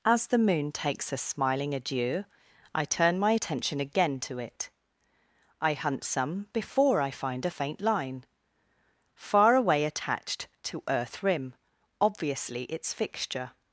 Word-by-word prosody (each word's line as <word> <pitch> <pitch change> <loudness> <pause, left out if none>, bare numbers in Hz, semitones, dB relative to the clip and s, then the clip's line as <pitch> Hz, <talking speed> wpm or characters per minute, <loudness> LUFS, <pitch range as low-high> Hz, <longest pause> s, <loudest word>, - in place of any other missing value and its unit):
As 235 +1 +4
the 245 - +4
moon 170 -10 +3
takes 145 -1 -3
a - - -1
smiling 135 +2 0
adieu 130 +6 -2 0.5
I 155 - +1
turn 170 +4 +4
my 210 +2 +4
attention 155 - -1
again 140 0 +1
to 125 -1 -5
it. 120 -2 -7 0.9
I 160 -1 +3
hunt 145 -2 -3
some 165 +10 -2
before 260 - +3
I 140 -1 0
find 130 -1 -5
a 180 - 0
faint 150 +1 -5
line, 135 - -1 0.9
far 215 +5 +6
away 150 - +4
attached 150 0 -3 0.2
to - - -6
earth 120 0 -2
rim, 150 -10 0 0.4
obviously 145 - 0
its 160 +5 -4
fixture. 130 - -4
150 Hz, 140 wpm, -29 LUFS, 135-200 Hz, 0.9 s, far